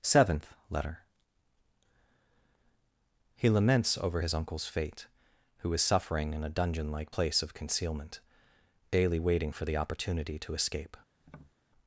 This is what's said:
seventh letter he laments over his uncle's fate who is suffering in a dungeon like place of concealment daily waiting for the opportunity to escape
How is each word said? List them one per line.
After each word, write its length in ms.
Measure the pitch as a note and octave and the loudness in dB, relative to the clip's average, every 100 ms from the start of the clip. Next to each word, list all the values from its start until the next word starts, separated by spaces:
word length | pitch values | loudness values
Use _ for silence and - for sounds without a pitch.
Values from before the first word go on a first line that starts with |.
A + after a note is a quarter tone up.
seventh 520 | - D3 G2+ D2+ - - _ | 6 6 6 4 -2 -20 _
letter 300 | D2+ D#2 D#2 _ _ _ _ _ _ _ _ _ _ _ _ _ _ _ _ _ _ _ _ _ _ _ | -4 -4 -8 _ _ _ _ _ _ _ _ _ _ _ _ _ _ _ _ _ _ _ _ _ _ _
he 160 | _ A#2+ | _ 4
laments 480 | G#2+ G#2+ C3 - - | 6 6 4 2 0
over 240 | F2 E2+ | -2 0
his 120 | E2 | 0
uncle's 320 | D#2+ D#2+ D#2+ | -2 -4 -6
fate 420 | - - D2+ - - _ _ _ _ _ | -6 -4 -4 -8 -20 _ _ _ _ _
who 140 | F2 | -4
is 100 | E2 | 0
suffering 500 | - F#2+ - D#2+ D2+ | 2 2 2 -2 -2
in 120 | D2+ | -4
a 40 | D#2 | -4
dungeon 440 | D#2+ F2 D#2+ D2+ | -2 0 0 -4
like 180 | D2+ D#2 | -6 -6
place 340 | - E2 - | -2 0 0
of 120 | D#2 | -4
concealment 640 | - D#2 - F2 D2+ C#2+ - _ _ _ _ _ _ _ | -10 -4 -2 -2 -4 -8 -16 _ _ _ _ _ _ _
daily 300 | F#2 F2+ E2 | 2 2 2
waiting 320 | E2+ E2+ D#2 | 2 0 0
for 120 | - | -4
the 120 | D#2 D2+ | -4 -2
opportunity 640 | D2+ D#2+ - E2+ D#2 D2+ | -4 -6 -4 -4 -4 -8
to 160 | - | -8
escape 420 | D#2 - D2+ D2+ - _ _ - - D2+ _ _ _ | -4 -4 -4 -10 -18 _ _ -20 -20 -20 _ _ _